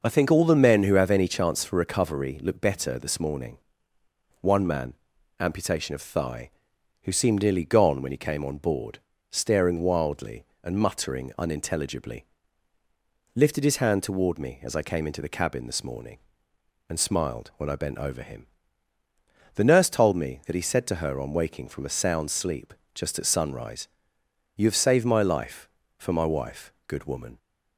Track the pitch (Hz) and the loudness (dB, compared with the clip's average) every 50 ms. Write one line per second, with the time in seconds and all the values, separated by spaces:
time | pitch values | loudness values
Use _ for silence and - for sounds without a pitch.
0 | - 117 - 151 139 135 165 156 170 165 160 143 131 120 110 101 98 98 98 95 | -2 2 2 4 4 6 6 6 6 6 6 8 8 8 8 6 6 4 6 4
1 | 95 92 104 95 92 87 - - 92 85 - - - - - 87 82 - - 101 | 6 6 4 2 2 2 0 0 0 0 0 -2 -6 -2 -2 -2 -2 0 0 0
2 | 90 - 78 69 69 67 67 - - 90 85 - - 104 92 - - - 62 62 | 0 0 -2 -4 -4 -6 -6 -4 -4 -6 -4 0 -2 -2 -2 0 -6 -6 -6 -6
3 | - - - - 82 78 76 67 62 58 58 _ _ _ _ _ _ _ _ _ | -6 -6 -4 -4 -4 -4 -4 -6 -8 -10 -14 _ _ _ _ _ _ _ _ _
4 | _ _ _ _ _ _ _ _ - 92 98 98 98 87 76 67 64 64 - _ | _ _ _ _ _ _ _ _ 2 4 4 4 4 2 0 -2 -4 -8 -12 _
5 | _ _ _ _ _ _ _ _ 90 85 80 95 - - 90 78 - - 73 69 | _ _ _ _ _ _ _ _ -2 -2 -2 -4 -4 -4 -4 -4 -4 -8 -8 -10
6 | - - - 80 67 62 60 60 62 - _ _ _ _ _ _ _ _ _ _ | -10 -6 -4 -4 -4 -4 -8 -12 -14 -18 _ _ _ _ _ _ _ _ _ _
7 | _ 98 95 - - 120 107 101 101 104 95 90 78 - - 110 101 82 69 65 | _ -4 -2 0 2 2 2 2 2 2 2 0 0 4 4 6 6 6 2 0
8 | 67 67 69 - - - 76 73 73 69 69 73 - 85 76 64 55 55 - - | -6 -8 -8 -6 -6 -6 -4 -4 -6 -6 -8 -4 -4 -2 -2 -2 -6 -10 -14 -18
9 | _ _ _ _ _ _ - - - - 107 98 92 90 87 82 85 90 90 85 | _ _ _ _ _ _ -8 -6 0 2 2 4 4 2 2 2 0 2 2 2
10 | 80 76 71 - - 53 57 62 - _ _ _ - 87 92 101 104 95 - - | 0 -2 -4 -6 -10 -12 -12 -14 -16 _ _ _ -8 -4 0 0 0 0 0 -4
11 | - - 65 64 64 65 - - 85 85 78 71 - - 85 78 71 71 - 64 | -6 -6 -6 -6 -6 -8 -6 -4 -4 -4 -2 -4 -4 -4 -4 -4 -4 -6 -8 -10
12 | - - 58 58 _ _ _ _ _ _ _ _ _ _ _ _ _ _ _ _ | -10 -12 -14 -14 _ _ _ _ _ _ _ _ _ _ _ _ _ _ _ _
13 | _ _ _ _ _ _ _ 120 143 147 - 151 139 147 135 - 131 110 101 98 | _ _ _ _ _ _ _ 4 4 4 4 2 2 2 2 4 2 2 2 2
14 | - - 98 95 92 90 80 - 71 64 64 - - 60 73 78 76 - 87 82 | 0 -2 -2 0 0 0 0 -4 -8 -10 -10 -10 -12 -6 -4 -4 -4 -2 -4 -4
15 | 78 76 73 - - 73 - - 90 78 - 65 60 60 - - - 64 60 57 | -4 -4 -6 -8 -10 -10 -4 -2 -2 -2 -2 -6 -8 -6 -8 -8 -8 -8 -12 -12
16 | 58 58 - _ _ _ _ _ _ _ _ _ _ _ _ _ _ _ 82 80 | -14 -16 -18 _ _ _ _ _ _ _ _ _ _ _ _ _ _ _ -6 -4
17 | - - 101 85 80 67 60 57 55 - _ _ 73 73 71 69 78 71 64 - | -4 0 0 0 0 0 -4 -8 -14 -18 _ _ -6 -6 -4 -4 -6 -8 -6 -6
18 | 69 71 62 62 - - 58 53 - _ _ _ _ _ _ _ _ _ _ _ | -8 -8 -8 -10 -14 -14 -16 -18 -18 _ _ _ _ _ _ _ _ _ _ _
19 | _ _ _ _ _ _ _ _ _ _ _ - 104 127 165 190 175 - - - | _ _ _ _ _ _ _ _ _ _ _ 4 6 8 8 8 6 4 4 6
20 | 117 107 95 87 76 65 64 67 _ - 82 90 87 - - 123 123 - 98 80 | 6 6 6 2 -2 -4 -6 -10 _ -4 -4 -4 -2 0 0 0 0 0 -4 -2
21 | 85 71 67 67 67 69 73 85 82 80 - - 64 - - - 69 73 - - | -2 -4 -4 -4 -6 -2 0 -2 -2 -2 -4 -10 -14 -12 -10 -10 -8 -6 -4 -2
22 | - 92 85 80 76 73 - - - 92 80 64 - _ - _ _ _ _ - | 0 0 0 0 -2 -4 -4 -4 -4 -4 -4 -6 -8 _ -20 _ _ _ _ -8
23 | 85 - - - 82 - - 90 80 73 67 64 58 55 57 - - _ _ _ | -6 -6 -6 -4 -2 0 0 0 0 -2 -4 -8 -10 -10 -12 -14 -16 _ _ _
24 | _ _ _ _ _ _ _ _ _ _ _ - 104 110 104 - - 135 127 123 | _ _ _ _ _ _ _ _ _ _ _ 2 2 2 2 4 4 4 4 4
25 | 110 120 113 110 104 92 82 67 55 - - - - _ _ _ _ _ _ _ | 4 2 2 4 4 2 0 0 -2 -8 -14 -18 -20 _ _ _ _ _ _ _
26 | - - 85 82 80 80 80 71 60 60 - - - - _ _ _ - 76 69 | -6 -2 0 0 0 0 -2 -4 -4 -8 -12 -18 -20 -20 _ _ _ -10 -10 -10
27 | - 73 65 62 60 58 62 _ _ _ _ _ _ _ _ | -8 -8 -10 -10 -10 -16 -18 _ _ _ _ _ _ _ _